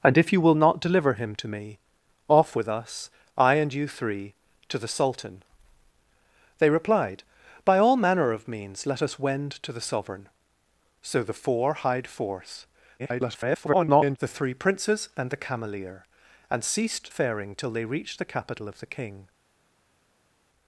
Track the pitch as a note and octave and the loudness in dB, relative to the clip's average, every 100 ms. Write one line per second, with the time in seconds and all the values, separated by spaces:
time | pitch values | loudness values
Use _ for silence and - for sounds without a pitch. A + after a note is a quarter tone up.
0 | C#3 C#3+ E3 F#3+ E3 D#3 D#3 D#3 E3+ F#3 | 6 6 4 4 6 6 6 4 0 2
1 | C#3+ G#2+ A2 G#2 A2 G#2 G#2 G#2 _ _ | 2 0 -4 -6 -10 -10 -12 -18 _ _
2 | _ _ - D3+ D#3 - A2 A2 A2+ - | _ _ 4 6 6 -2 -2 -4 -6 -14
3 | - _ _ - B2+ D3 D3+ C#3+ D3 - | -14 _ _ 2 4 4 2 -4 -6 -4
4 | A2+ G2+ G2+ _ _ _ _ - A2+ - | -6 -6 -10 _ _ _ _ -6 -6 -2
5 | C#3 A#2+ G#2 F#2+ _ _ _ _ _ _ | -2 -2 -14 -16 _ _ _ _ _ _
6 | _ _ _ _ _ _ D#3 D#3+ F3+ G#3+ | _ _ _ _ _ _ 2 4 2 2
7 | A2+ G2 _ _ - - - F#3+ A3+ C4 | 0 -8 _ _ -20 0 4 6 6 6
8 | F3+ F#3 C3 A2 - A2 G2+ G2 C#3+ C3 | 4 4 2 0 -6 -10 -10 -6 -4 -2
9 | D3 - C3+ C#3 C#3+ - - A#2 - A2 | -4 -2 -2 -2 -6 -8 -12 -10 -4 -4
10 | G2+ G2 G2 _ _ _ _ _ _ _ | -4 -12 -14 _ _ _ _ _ _ _
11 | - C#3 A2+ G#2+ - A#2 C3 D3+ C3+ B2+ | -4 -2 -2 -4 -2 0 0 -2 -2 -2
12 | B2 - G#2+ F#2+ - - - _ _ _ | -6 -8 -6 -6 -10 -18 -20 _ _ _
13 | B2+ B2 B2 - A#2+ C#3 C3+ F#3 D#3+ C#3+ | -6 -4 -4 -2 -2 -2 2 2 6 4
14 | C#3+ C3+ C3 - C3+ B2+ F#3+ G3 - G#3+ | 4 0 -6 -4 -4 0 -2 0 -2 -2
15 | - - B2+ C#3 - A#2+ A2 G2+ F#2+ F#2+ | -4 -8 -6 -6 -6 -6 -6 -8 -10 -14
16 | _ _ _ _ _ B2 - - A3 - | _ _ _ _ _ -4 -2 -2 -2 -4
17 | - - C3+ G#2+ G2+ G2 C3 A2+ A2+ C3+ | -10 -2 -2 -2 -6 -6 -4 -4 -4 -6
18 | - - F#3 B2+ - B2 G#2 - - - | -8 -12 -6 -6 -6 -10 -10 -12 -14 -10
19 | A2+ G2 F#2 _ _ _ _ _ _ _ | -10 -12 -20 _ _ _ _ _ _ _
20 | _ _ _ _ _ _ | _ _ _ _ _ _